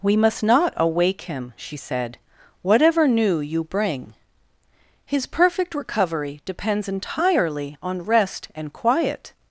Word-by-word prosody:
"We 200 +1 +3
must 220 0 +3
not 240 +11 +4
awake 175 +4 +1
him," 130 -8 -8
she 150 - -10
said, 125 -3 -5 0.4
"whatever 310 - +5
new 220 - +3
you 160 +3 -3
bring. 190 -5 -3 0.9
His 280 -2 -2
perfect 355 0 +2
recovery 165 - -2
depends 205 +2 -3
entirely 190 - -1
on 180 -1 -5
rest 220 -2 +1
and 155 -1 -8
quiet. 245 - -1
195 Hz, 125 wpm, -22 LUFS, 155-230 Hz, 0.9 s, whatever